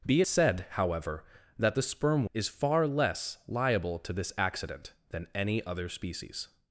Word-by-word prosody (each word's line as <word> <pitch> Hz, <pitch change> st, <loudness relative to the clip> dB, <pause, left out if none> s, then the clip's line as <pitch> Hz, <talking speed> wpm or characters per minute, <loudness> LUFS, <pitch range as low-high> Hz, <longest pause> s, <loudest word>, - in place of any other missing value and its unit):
Be 140 Hz, +6 st, +6 dB
said, 95 Hz, -, +4 dB
however, 85 Hz, -4 st, -2 dB, 0.3 s
that 110 Hz, +2 st, +3 dB
the 135 Hz, -, +2 dB
Sperm 150 Hz, 0 st, +2 dB
Is 110 Hz, -2 st, 0 dB
far 155 Hz, +3 st, +3 dB
less 145 Hz, 0 st, 0 dB
liable 115 Hz, -9 st, +1 dB
to -, -, -7 dB
this -, -, -4 dB
accident -, -, -3 dB, 0.2 s
than 85 Hz, 0 st, -7 dB
any 105 Hz, +2 st, 0 dB
other 90 Hz, 0 st, -5 dB
species. 90 Hz, -1 st, -7 dB
110 Hz, 150 wpm, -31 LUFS, 90-140 Hz, 0.3 s, Be